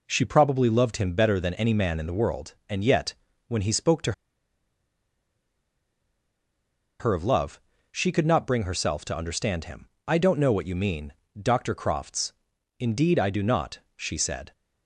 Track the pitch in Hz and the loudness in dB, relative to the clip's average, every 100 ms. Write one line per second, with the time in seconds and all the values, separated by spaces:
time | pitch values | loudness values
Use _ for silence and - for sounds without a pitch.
0 | _ - 113 156 143 131 123 110 123 - | _ -2 2 4 4 4 2 4 0 0
1 | 92 87 110 98 87 87 113 107 92 80 | -2 2 2 2 0 0 0 2 0 -2
2 | 80 90 107 71 73 _ _ 101 107 104 | -4 -2 -2 -2 -12 _ _ -2 2 2
3 | - - _ _ _ 117 98 - - 160 | 2 -14 _ _ _ -4 -2 0 0 0
4 | - 110 _ _ _ _ _ _ _ _ | -2 -6 _ _ _ _ _ _ _ _
5 | _ _ _ _ _ _ _ _ _ _ | _ _ _ _ _ _ _ _ _ _
6 | _ _ _ _ _ _ _ _ _ _ | _ _ _ _ _ _ _ _ _ _
7 | 120 90 95 113 73 - _ _ _ - | -2 0 2 0 0 -10 _ _ _ -4
8 | 185 165 151 160 117 123 90 90 85 76 | 0 0 2 2 2 -2 -2 -2 -2 -2
9 | - 80 82 - 113 85 - 67 - _ | -4 -6 -4 -4 -2 -2 -6 -16 -18 _
10 | - 165 185 147 143 98 80 90 101 78 | -2 2 2 2 2 2 0 -2 -2 -4
11 | 76 - _ 104 98 123 - 104 104 73 | -8 -16 _ -4 0 0 0 -4 -2 -2
12 | - - - _ _ _ _ _ 120 110 | -4 -8 -8 _ _ _ _ _ -4 2
13 | 165 160 101 101 101 113 67 - _ _ | 2 4 2 0 0 0 -2 -12 _ _
14 | - 78 - 65 - _ _ _ | -8 -4 -4 -6 -10 _ _ _